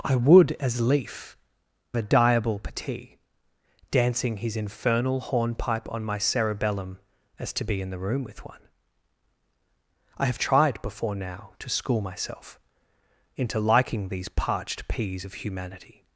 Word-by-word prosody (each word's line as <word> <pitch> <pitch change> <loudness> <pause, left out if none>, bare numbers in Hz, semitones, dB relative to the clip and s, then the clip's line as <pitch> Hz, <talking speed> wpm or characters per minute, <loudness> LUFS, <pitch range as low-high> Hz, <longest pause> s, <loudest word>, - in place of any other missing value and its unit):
I 135 - +2
would 160 +9 +9
as 120 -3 -2
lief 130 +1 -1 0.6
a 115 - +1
diable 120 -1 +4
petit 100 - -8 0.7
dancing 120 -2 +1
his 115 +1 -4
infernal 115 +5 0
hornpipe 115 -2 -2
on 115 -1 -5
my 105 -1 -3
cerebellum 105 -3 -1 0.4
as - - -5
to - - -2
be 100 -2 -2
in 95 0 -6
the 95 - -7
room 115 +9 -2
with - - -15
one. - - -16 1.6
I 140 - +1
have 125 -2 -1
tried 135 -2 +3
before 105 +1 -4
now 95 +1 -9
to - - -11
school 120 -1 0
myself 95 -3 -8 0.8
into 115 -3 -2
liking 110 -2 +3
these 95 -1 -6
parched - - -3
peas 95 -4 -4
of 95 - -11
humanity. 95 -2 -9
110 Hz, 135 wpm, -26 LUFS, 100-125 Hz, 1.6 s, would